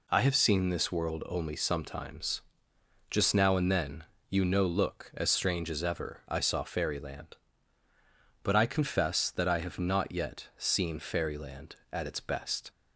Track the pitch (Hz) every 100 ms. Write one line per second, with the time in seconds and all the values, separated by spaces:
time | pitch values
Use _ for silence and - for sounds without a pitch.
0 | _ 95 123 135 - 95 92 87 - 85
1 | 82 80 - 90 80 73 - 85 78 -
2 | 71 - - - - _ _ _ _ _
3 | _ 95 - 101 98 95 90 92 73 76
4 | - _ _ 98 90 98 92 87 92 -
5 | - - 85 - 95 87 80 76 85 87
6 | - - - 87 - 78 - 90 82 71
7 | 71 69 80 - _ _ _ _ _ _
8 | _ _ _ _ - 101 120 - 143 -
9 | 80 - - - 90 85 85 - 90 98
10 | - 87 76 - - - - - 87 80
11 | - 87 80 73 71 69 78 - _ 87
12 | 76 - - 76 - - - _ _